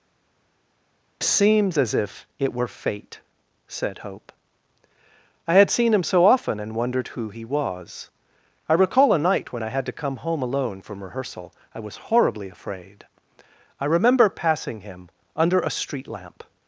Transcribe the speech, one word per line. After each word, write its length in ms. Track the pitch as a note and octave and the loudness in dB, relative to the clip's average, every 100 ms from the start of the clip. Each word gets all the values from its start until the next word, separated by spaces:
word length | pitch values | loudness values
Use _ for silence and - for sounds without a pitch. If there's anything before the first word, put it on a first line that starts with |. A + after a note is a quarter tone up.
| _ _ _ _ _ _ _ _ _ _ _ _ | _ _ _ _ _ _ _ _ _ _ _ _
'Seems 560 | - - G3+ G#3+ G3+ D#3+ | -2 4 4 4 4 2
as 160 | A#2 | 2
if 320 | B2+ G#2 - - _ | 0 -2 -8 -20 _
it 120 | C3+ | -2
were 160 | A#2+ B2 | 0 -4
fate,' 540 | - C3 G#2 _ - _ _ _ _ _ | -2 -4 -4 _ -20 _ _ _ _ _
said 320 | - A2+ F#2+ | -6 -6 -6
Hope. 320 | G#2 G2 - _ _ _ _ _ _ _ _ _ _ _ - | -12 -12 -18 _ _ _ _ _ _ _ _ _ _ _ 2
'I 60 | |
had 180 | F3+ G3 | 4 6
seen 220 | - A#3 | 4 2
him 100 | G#3 | 2
so 220 | E3+ F#3 | 2 4
often 340 | F#3 B3 - G#2 | 6 4 0 -4
and 160 | G#2+ | -4
wondered 340 | A2 B2 B2 B2 | -4 -2 -2 -4
who 200 | - A2 | -6 -6
he 160 | G#2+ | -8
was. 640 | A2+ D3 A#2+ F2+ E2+ - - _ _ _ _ _ - | -6 -4 -4 -6 -12 -16 -18 _ _ _ _ _ 0
I 60 | |
recall 400 | E3+ F#3 - C#4 | 2 4 4 4
a 60 | E3+ | 4
night 340 | E3 F3+ - | 2 0 -2
when 100 | A#2+ | -6
I 80 | A2 | -4
had 160 | C3 B2+ | -2 -4
to 140 | - | -4
come 220 | D3 B2+ | -6 -4
home 200 | D#3 D#3+ | -4 -4
alone 380 | B2+ C#3 B2+ G2 | -2 -2 -2 -6
from 220 | F#2 G2 | -10 -12
rehearsal. 500 | F#2+ A#2 B2+ - F2 _ _ | -8 -8 -8 -12 -14 _ _
I 60 | A#2+ | -12
was 260 | G#2+ - - | -10 -12 0
horribly 420 | A#3 E3 G#2 G2 | 2 2 0 -10
afraid. 560 | F#2 - F#2+ F#2+ G2+ - _ _ _ _ _ _ _ | -10 -10 -10 -10 -20 -20 _ _ _ _ _ _ _
I 60 | D3 | 0
remember 420 | E3+ A3+ B3+ G#3+ | 2 4 4 4
passing 540 | - E3+ D#3 - A2 | 4 -2 0 -4 -8
him 260 | G2 F2+ F2+ _ _ | -12 -14 -16 _ _
under 240 | - E3 F#3 | 0 2 2
a 120 | D3 | 0
street 360 | - - C#3 C3 | -6 -6 -8 -8
lamp. 380 | G#2 F2+ _ - _ | -12 -12 _ -20 _